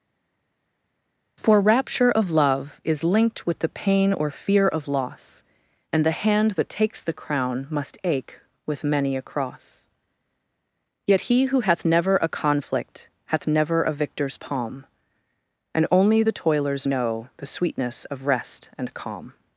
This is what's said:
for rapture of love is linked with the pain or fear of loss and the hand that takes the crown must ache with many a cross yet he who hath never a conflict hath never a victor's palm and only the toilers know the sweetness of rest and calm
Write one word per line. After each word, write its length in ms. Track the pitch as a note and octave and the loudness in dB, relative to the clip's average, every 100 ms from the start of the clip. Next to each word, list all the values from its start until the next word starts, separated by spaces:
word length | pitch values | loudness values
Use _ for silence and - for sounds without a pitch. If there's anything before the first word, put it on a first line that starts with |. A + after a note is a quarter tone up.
| _ _ _ _ _ _ _ _ _ _ _ _ _ _ | _ _ _ _ _ _ _ _ _ _ _ _ _ _
for 200 | - G#3 | 4 6
rapture 500 | G3 A#3 - - B3 | 6 2 0 0 2
of 200 | A3+ F#3 | 2 2
love 500 | D#3 C#3+ C3+ C#3+ - | 2 4 2 -4 -8
is 220 | - D3+ | -4 0
linked 420 | E3+ G#3 A3+ - - | 2 2 2 0 -4
with 120 | - | -2
the 100 | D#3+ | -4
pain 440 | - G3 G3 G3 | -2 0 2 2
or 160 | G3 D3+ | 0 -2
fear 380 | - - G3+ G3 | -4 0 2 2
of 220 | D#3 C#3+ | 0 -2
loss 520 | C#3 B2+ - - - _ _ _ _ _ | -2 -2 -8 -20 -20 _ _ _ _ _
and 120 | D#3 | 0
the 140 | D#3 D#3+ | 0 0
hand 320 | G#3+ G#3 G#3+ | 0 2 2
that 180 | F#3+ D3 | 0 -4
takes 320 | - A3 - | -2 -2 -2
the 120 | - | -8
crown 540 | - - C#3+ B2+ B2+ C3+ | -8 -4 -2 -2 -4 -4
must 280 | D3+ C#3 - | -6 -6 -6
ache 380 | F#3 C3+ - - _ _ - | -2 -2 -4 -20 _ _ -8
with 160 | D3 | -4
many 320 | D3 D3 C#3 | -2 0 0
a 60 | C3+ | -4
cross 680 | - D3 C3 C#3+ - - _ _ _ _ _ _ _ _ _ _ _ _ - | -6 -6 -6 -8 -20 -20 _ _ _ _ _ _ _ _ _ _ _ _ 0
yet 240 | F#3+ - | 0 2
he 140 | B3 | 0
who 160 | C4 C4 | 2 0
hath 240 | G3 F3 | 2 2
never 320 | E3 E3 F3 G3 | 4 2 2 0
a 100 | E3 | 0
conflict 840 | - D3+ D3 - C3 - - - _ - | -2 0 0 0 -4 -4 -18 -20 _ -4
hath 200 | D#3 - | -2 0
never 360 | D#3 D3+ E3 | 0 2 0
a 100 | C#3 | 0
victor's 440 | C#3+ D3 - C#3 | -2 -6 -2 -6
palm 500 | - - C3+ A#2 C3+ C3+ _ _ _ _ _ _ _ _ | -6 -6 -4 -4 -8 -16 _ _ _ _ _ _ _ _
and 100 | - D#3 | -2 2
only 320 | F#3 G3+ A3 | 4 4 4
the 100 | A3 | 2
toilers 560 | - E3 D3+ C#3+ C#3 | 0 0 0 0 -2
know 440 | C#3 C3 A#2+ A2+ A#2 - | -2 0 -2 -4 -8 -10
the 100 | - | -10
sweetness 580 | - F3 - B2 - | -4 -4 -2 -6 -6
of 220 | - C3 C3+ | -10 -6 -2
rest 420 | B2 - - - - | -2 -4 -18 -18 -8
and 160 | B2 | -8
calm 400 | - A2+ G2 A#2+ _ _ | -8 -10 -10 -12 _ _